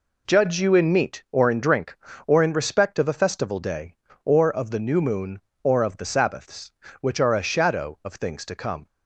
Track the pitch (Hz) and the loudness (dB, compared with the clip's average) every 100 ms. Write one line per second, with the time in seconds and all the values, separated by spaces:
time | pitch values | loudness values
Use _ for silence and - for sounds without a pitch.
0 | _ _ - 190 196 170 190 185 165 180 | _ _ 2 2 4 0 4 4 4 2
1 | 143 - _ 131 123 117 123 127 85 - | 0 -6 _ 2 2 2 0 0 -2 -18
2 | - - - 156 160 156 - - 202 - | -20 -14 2 4 4 0 0 2 2 0
3 | 147 143 190 - 107 98 95 80 87 _ | -2 0 -2 -2 -6 -4 -6 -6 -10 _
4 | _ _ - 151 160 - 113 110 113 165 | _ _ 2 2 2 -2 -6 -4 -2 0
5 | 143 101 95 98 _ _ 139 127 110 - | 0 -2 -6 -10 _ _ 0 0 0 -4
6 | - 139 120 67 - - - _ - - | -4 0 0 -2 -16 -20 -20 _ -20 -6
7 | 131 127 127 110 101 - 170 101 76 76 | -4 0 2 2 -2 0 0 -2 -8 -10
8 | - - 95 78 - 92 117 82 73 _ | -14 -8 -8 -8 -12 -10 -8 -8 -12 _